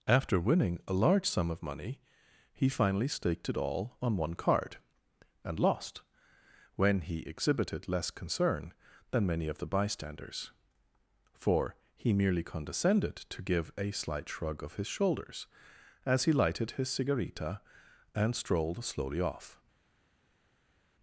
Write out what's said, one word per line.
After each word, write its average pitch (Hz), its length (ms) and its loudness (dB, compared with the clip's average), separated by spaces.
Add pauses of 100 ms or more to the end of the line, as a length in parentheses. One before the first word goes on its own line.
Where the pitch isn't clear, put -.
After 113 320 4
winning 101 480 4
a 95 60 -2
large 143 340 4
sum 85 240 0
of 82 100 -6
money, 78 400 -8 (520)
he 135 160 2
finally 101 380 2
staked - 420 -2
it - 80 -2
all 71 440 -4
on 117 160 2
one 82 160 0
card, - 440 0 (680)
and 82 160 -4
lost, - 420 0 (760)
when 98 260 4
he 82 180 -4
exhibited - 680 -2
less 90 220 0
concern 85 640 -2 (380)
than 107 160 2
many 82 200 0
of 76 120 -4
the 80 80 -4
bystanders, 92 840 -4 (840)
for 80 420 2 (200)
he 117 180 0
merely 98 280 4
condescended 85 760 0
to - 280 -12
give 87 340 0
a 101 140 -2
slight 76 360 -6
shrug 78 360 -4
of 80 120 -10
his 101 120 -4
shoulders - 580 -2 (580)
as 131 200 2
he 160 100 4
lighted 110 380 2
his 131 180 -4
cigarita 104 720 -4 (540)
and 110 200 2
strolled 87 480 0
slowly 71 380 -2
off. - 400 -6 (1400)